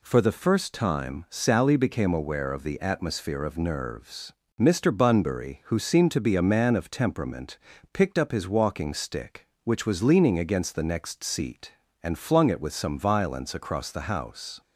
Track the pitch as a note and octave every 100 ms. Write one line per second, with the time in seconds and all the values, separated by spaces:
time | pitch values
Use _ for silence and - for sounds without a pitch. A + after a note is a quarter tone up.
0 | - A#2+ A2 - F3+ F#3+ - - G#2 D2+
1 | C2 C#2 - - - A#2 C3+ D3 B2+ -
2 | F#2+ E2+ D2 D2 C2+ C#2 D2 C#2+ F#2+ -
3 | E2+ - - C#2+ D2+ D#2 E2+ D2 B1 A#1
4 | - - - _ _ - B2 F3 F3+ G2+
5 | B2 A2 D2+ B1 C2 C2+ - A2 - E3+
6 | F3 C3+ A2 F#2 F2+ G#2+ A#2+ A2 - -
7 | A#2 E2 C2+ C2 C2 - - - - -
8 | F#3+ - D3+ A2+ F#2 G#2+ G#2+ - D2 -
9 | - E2+ A#1+ - _ _ - A2+ - F2+
10 | A#2 F#3 D#3 E2+ E2 F#2+ F2 - D#2+ E2
11 | - - - - C2+ - - _ _ _
12 | E2+ D#2 - D#3+ D3+ D2 D2 - E2 C#2+
13 | G2+ G#2 F2 C2 D2+ E2+ - D2+ - -
14 | C#2+ F#2 A#1 - - - _